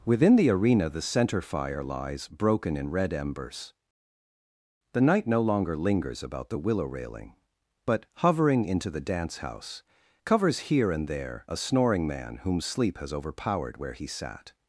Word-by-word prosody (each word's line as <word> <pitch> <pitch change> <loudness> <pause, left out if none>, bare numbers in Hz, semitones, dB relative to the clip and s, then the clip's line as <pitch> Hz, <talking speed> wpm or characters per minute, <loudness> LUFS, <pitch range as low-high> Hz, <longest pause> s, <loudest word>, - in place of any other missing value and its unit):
Within 155 - +7
the 230 - +7
arena 100 -2 +4
the 80 +2 -7
center 110 +4 +1
fire 70 -3 -5
lies 70 +1 -7
broken 105 -6 0
in 70 0 -5
red 95 +3 -1
embers. 70 -1 -7 1.2
The 120 - +1
night 185 +10 +5
no 115 0 +3
longer 100 -7 +1
lingers 95 +2 -1
about - - -9
the - - -4
willow 100 +6 -1
railing, 65 -2 -11 0.5
but, - - 0
hovering 155 -9 +4
into 95 +1 -2
the 80 -4 -6
dance 85 +1 -4
house, - - -10 0.4
covers 200 -8 +2
here 125 -10 +4
and 80 -1 -4
there 65 -5 -7
a - - -6
snoring 115 -11 +2
man 65 -5 -8
whom 90 -2 -1
sleep - - -1
has 70 0 -9
overpowered 75 +1 -5
where - - -8
he - - -10
sat. - - -9
90 Hz, 165 wpm, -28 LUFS, 70-115 Hz, 1.2 s, Within